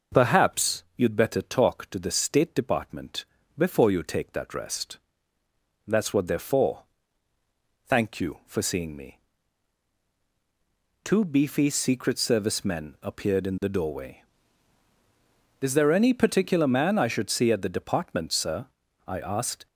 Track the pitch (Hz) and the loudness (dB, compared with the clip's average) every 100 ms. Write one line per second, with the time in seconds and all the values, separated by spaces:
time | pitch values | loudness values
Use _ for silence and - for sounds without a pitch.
0 | _ 135 120 180 110 - - - _ - | _ 2 4 4 4 2 -4 -6 _ 0
1 | 120 107 113 95 - - 104 - - 98 | 0 2 0 0 -2 2 2 2 -10 -8
2 | 87 - - 139 165 - 120 80 - 73 | -4 -4 0 0 0 -2 -2 -4 -4 -14
3 | 65 - - _ _ - 180 - 113 92 | -12 -14 -14 _ _ -4 -2 4 4 2
4 | - 98 - - 65 64 53 - - - | -2 -6 -6 -8 -8 -10 -8 -10 -10 -14
5 | _ _ _ _ _ _ _ _ - 110 | _ _ _ _ _ _ _ _ -2 -2
6 | - 107 90 85 - 135 98 - _ _ | 2 -2 0 -4 0 0 2 -2 _ _
7 | _ _ _ _ _ _ _ _ _ 123 | _ _ _ _ _ _ _ _ _ 0
8 | 110 - 82 - _ - - 95 80 73 | 0 -4 -6 -6 _ -4 -2 -4 -6 -10
9 | 67 _ _ _ _ _ _ _ _ _ | -16 _ _ _ _ _ _ _ _ _
10 | _ _ _ _ _ _ _ _ _ _ | _ _ _ _ _ _ _ _ _ _
11 | - 196 190 139 143 - 143 - - 127 | 0 0 2 0 0 0 0 0 -2 0
12 | - 120 - 113 101 - 101 82 76 - | -2 -2 0 2 2 -2 -2 -4 -6 -10
13 | 101 - 104 95 92 95 101 98 78 67 | -12 -4 0 0 0 -2 -2 -2 -4 -6
14 | 65 - _ _ _ _ _ _ _ _ | -12 -16 _ _ _ _ _ _ _ _
15 | _ _ _ _ _ _ 135 135 147 180 | _ _ _ _ _ _ 0 4 4 6
16 | 247 254 220 196 185 180 147 127 165 214 | 4 4 2 2 2 2 4 4 2 2
17 | 120 - 104 - 117 107 95 92 - 143 | 0 -2 -4 0 2 2 0 -4 -2 -4
18 | 175 - 80 - 85 82 131 _ _ _ | -2 -6 -4 -4 -2 -4 -8 _ _ _
19 | - 92 76 104 123 - - | -10 -8 -4 -4 -4 -8 -16